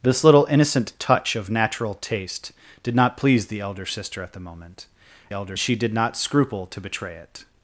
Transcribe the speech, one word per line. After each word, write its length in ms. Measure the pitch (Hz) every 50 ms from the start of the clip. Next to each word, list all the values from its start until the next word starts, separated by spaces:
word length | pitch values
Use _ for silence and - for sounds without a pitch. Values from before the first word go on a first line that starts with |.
| -
This 200 | 131 127 - -
little 240 | 160 147 143 - -
innocent 440 | 151 147 151 147 - 135 110 - _ _
touch 360 | - - 131 - - - -
of 160 | 113 98 95
natural 440 | 110 113 110 107 - - 117 107 98
taste 560 | - - - 113 101 95 90 - - - - _ _ _ - - _ -
did 120 | 120 117
not 220 | 123 123 123 -
please 300 | - - 139 131 113 95
the 120 | - 107 101
elder 260 | 101 98 98 95 95
sister 380 | - - 107 98 - - 101 92
at 100 | 87 -
the 60 | 92
moment, 480 | 90 85 85 85 85 85 92 - - _ _ _ _ - - - _ _
elder 260 | 101 98 101 95 95 90
she 160 | - - 123
did 180 | 107 117 113
not 240 | 107 113 113 117 -
scruple 500 | - - - - 147 131 135 113 98 92
to 140 | - - -
betray 340 | 92 98 - - 104 90 85
it. 300 | 85 78 _ _ - - _ _ _